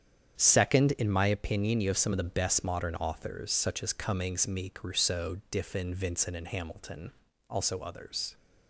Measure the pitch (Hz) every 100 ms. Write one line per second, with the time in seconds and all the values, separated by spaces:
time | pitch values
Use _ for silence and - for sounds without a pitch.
0 | _ _ _ - - 123 104 131 139 -
1 | 107 95 101 104 - 104 104 117 98 95
2 | 113 95 90 - 90 - 90 87 87 82
3 | 80 78 - 50 - - 101 - - -
4 | - 95 92 90 - 95 95 - 92 -
5 | - 87 87 92 _ 101 - 98 90 90
6 | 92 87 - 87 82 98 82 - - 78
7 | 82 _ _ _ _ 113 - 95 85 -
8 | - - - - _ _